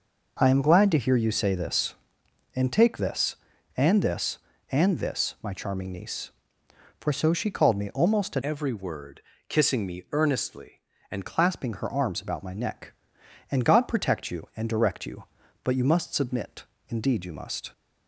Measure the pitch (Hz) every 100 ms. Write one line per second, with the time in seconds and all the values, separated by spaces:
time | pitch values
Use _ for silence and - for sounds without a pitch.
0 | _ _ _ - 131 139 143 175 208 160
1 | 131 127 113 - 101 92 78 - - -
2 | _ _ _ _ _ - 131 - 233 233
3 | 101 - - - _ _ _ - 147 208
4 | 110 90 - - _ _ _ 135 190 139
5 | 87 - - - 104 95 101 95 95 92
6 | - - - _ _ _ _ _ - _
7 | - 143 156 170 214 - 143 101 104 -
8 | 175 214 190 135 139 147 143 107 95 78
9 | 71 67 _ _ _ - 139 123 95 87
10 | - 147 156 131 - 73 65 _ _ _
11 | _ 98 - - 180 - 123 95 113 139
12 | 120 85 - 80 92 95 117 - - _
13 | _ _ - - _ 131 120 196 247 220
14 | - 117 - 87 - - 113 113 110 -
15 | - 113 - _ _ _ - 131 127 170
16 | - - 127 127 - - - _ _ 117
17 | 135 113 87 76 - - - _ _ _